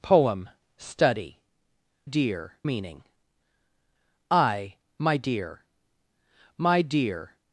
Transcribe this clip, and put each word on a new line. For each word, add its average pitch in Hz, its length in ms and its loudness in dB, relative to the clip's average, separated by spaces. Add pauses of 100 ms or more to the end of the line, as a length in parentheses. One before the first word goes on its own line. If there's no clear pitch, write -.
Poem 117 480 4 (280)
study 107 600 -2 (640)
dear 117 580 -4
meaning. 98 420 -8 (1300)
I 107 440 2 (200)
(my 156 220 0
dear, 104 480 -4 (880)
my 175 260 2
dear 120 540 -2 (160)